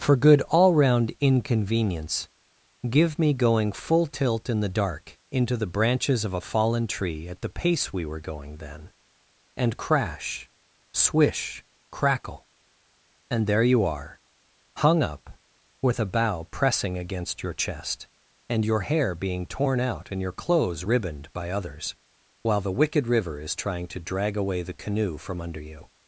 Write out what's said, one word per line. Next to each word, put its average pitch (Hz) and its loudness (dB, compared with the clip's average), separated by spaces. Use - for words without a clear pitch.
For 143 6
good 139 8
all 180 6
round 123 4
inconvenience, 110 0
give 151 2
me 151 4
going 113 4
full 165 0
tilt 117 -2
in 110 2
the 101 0
dark 95 -2
into 127 0
the 107 -2
branches 113 0
of 95 -2
a 90 -4
fallen 113 0
tree 82 -4
at 90 -10
the - -6
pace - -2
we 90 -2
were 78 -6
going 76 -10
then 76 -12
and 120 0
crash, - -2
swish, - 2
crackle - -2
and 113 2
there 104 4
you 123 4
are, 76 -4
hung 160 4
up, 76 -8
with 123 2
a 110 0
bough 98 -2
pressing 101 0
against 90 -6
your 87 -4
chest, - -6
and 113 0
your 110 2
hair 117 0
being 90 -4
torn 135 -2
out 113 -4
and 95 -4
your 92 -2
clothes 98 0
ribboned 90 -2
by 87 -6
others, 87 -6
while 107 0
the 95 -4
wicked 135 0
river 87 0
is 78 -8
trying 90 -6
to - -10
drag 101 -4
away 98 -2
the 90 -8
canoe 101 -4
from 87 -8
under 82 -8
you. 76 -14